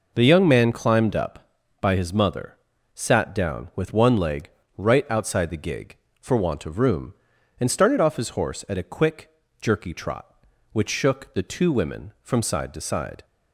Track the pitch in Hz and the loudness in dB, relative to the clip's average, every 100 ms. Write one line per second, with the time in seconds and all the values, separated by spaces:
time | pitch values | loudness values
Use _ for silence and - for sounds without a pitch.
0 | _ - 120 180 185 123 117 113 120 113 | _ 2 6 6 6 6 4 0 2 2
1 | 110 87 - - _ _ _ _ 101 95 | 2 0 -6 -10 _ _ _ _ 0 0
2 | 87 101 98 73 - _ _ _ _ - | 0 0 0 0 -14 _ _ _ _ -12
3 | - 120 - 101 85 60 - - 92 107 | 2 2 2 -2 -2 -4 -8 -8 -4 2
4 | 120 113 80 73 - _ _ - 101 135 | 4 4 0 -4 -10 _ _ -4 2 2
5 | - 110 98 101 82 85 85 57 52 - | 2 -4 -2 -2 -2 -4 -8 -8 -12 -20
6 | _ _ - 123 87 76 - 87 127 82 | _ _ -2 0 0 -4 -8 -2 0 0
7 | 64 - _ _ _ _ 123 - 202 277 | -6 -18 _ _ _ _ -4 2 2 4
8 | 160 - 117 - 76 - - 92 - - | 0 -2 -6 -4 -6 -6 -8 -8 -8 0
9 | 156 156 - _ _ _ - 104 90 80 | -2 -2 -20 _ _ _ -2 -2 -2 -10
10 | 76 65 - _ _ _ _ 110 104 - | -10 -10 -14 _ _ _ _ -4 -2 0
11 | 139 131 - - 90 - 180 123 76 55 | 0 0 -6 -6 -6 0 0 2 -2 -6
12 | 76 _ - 123 - 80 65 73 - 90 | -14 _ -2 -2 0 -4 -6 -10 -6 -6
13 | 53 50 _ _ _ | -6 -12 _ _ _